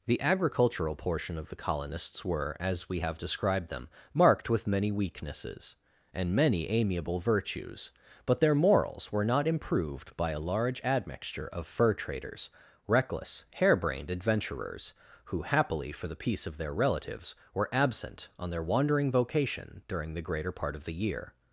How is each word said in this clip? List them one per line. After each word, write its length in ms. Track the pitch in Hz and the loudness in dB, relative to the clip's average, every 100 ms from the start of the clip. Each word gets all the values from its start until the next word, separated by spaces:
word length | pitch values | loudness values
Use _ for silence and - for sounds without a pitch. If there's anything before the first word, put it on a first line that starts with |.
| - | 0
The 140 | 120 | 0
agricultural 720 | 143 190 175 - 123 - 80 | 2 2 0 4 2 2 -2
portion 420 | 76 92 82 - 82 | -2 -2 -2 -2 -6
of 120 | 78 | -6
the 60 | |
colonists 680 | - - 76 71 82 - - | -6 -2 -2 -2 -6 -6 -6
were, 320 | 95 80 73 76 | -2 -2 -2 -2
as 300 | 92 90 - | -2 -2 -4
we 120 | 87 | -4
have 200 | 82 80 | -2 -4
described 500 | 80 - 104 95 82 | -6 -2 0 0 -2
them, 200 | 65 62 - - | -8 -10 -18 -6
marked 360 | 147 170 107 - | 6 6 6 2
with 180 | 113 - | 0 2
many 260 | 98 104 | 0 0
weaknesses, 840 | 104 95 - 76 - 60 50 - - _ _ _ | 0 -2 -4 -8 -6 -8 -10 -14 -16 _ _ _
and 220 | - 90 | -4 0
many 340 | 101 151 92 78 | 4 4 2 2
amiable 500 | 113 107 87 80 87 | 2 2 0 0 0
virtues; 720 | 104 104 - - 90 - - _ - - | 2 2 0 -8 -8 -10 -12 _ -20 -8
but 140 | - 156 | 0 4
their 160 | 156 | 6
morals 560 | 147 175 160 - - - | 6 8 6 4 -4 -2
were 140 | 104 | 0
not 220 | 107 127 156 | 4 2 2
improved 680 | 160 - 147 78 69 - | -2 0 0 0 -6 -10
by 160 | - 82 | -2 -2
a 80 | 76 | 0
large 420 | 80 101 123 127 | 0 0 0 -2
admixture 680 | 127 135 85 65 - - - | 0 0 -2 -8 -8 -8 -6
of 180 | 87 85 | -6 -6
fur 260 | - 117 | 4 4
traders, 560 | 101 - 67 - - - - - _ - | 4 -4 -6 -8 -10 -12 -14 -20 _ 2
reckless, 560 | 120 - 82 - - - | 2 2 -6 -6 -10 -12
harebrained 540 | - 190 117 82 67 73 | 2 4 4 2 -4 -4
adventurers, 840 | 90 101 110 - 67 50 50 - - - - | 0 2 2 0 -6 -6 -8 -12 -14 -20 -20
who, 180 | - 87 | -4 -4
happily 480 | - 143 160 78 67 | 2 2 2 -2 -4
for 160 | - 82 | -6 -8
the 80 | |
peace 320 | 76 123 101 95 | -4 -2 -2 -4
of 120 | 78 | -4
their 140 | 76 | -4
relatives, 600 | 76 131 87 - - - - - | 0 2 0 -4 -8 -10 -14 -8
were 160 | 95 104 | -4 0
absent 560 | 127 139 - - - - - | 2 2 0 -6 -10 -16 -8
on 120 | 87 | -4
their 120 | 85 | -2
wandering 480 | 82 110 147 147 143 | 2 2 4 2 2
vocation 720 | 123 123 151 135 - - - - | 2 2 0 0 -4 -10 -16 -6
during 260 | 90 80 | -4 -2
the 80 | 80 | -6
greater 300 | 85 78 85 | -4 -2 -2
part 240 | - 73 71 | -4 -4 -4
of 80 | |
the 100 | 82 | -8
year. 400 | 82 107 65 - _ _ | -4 -2 -4 -8 _ _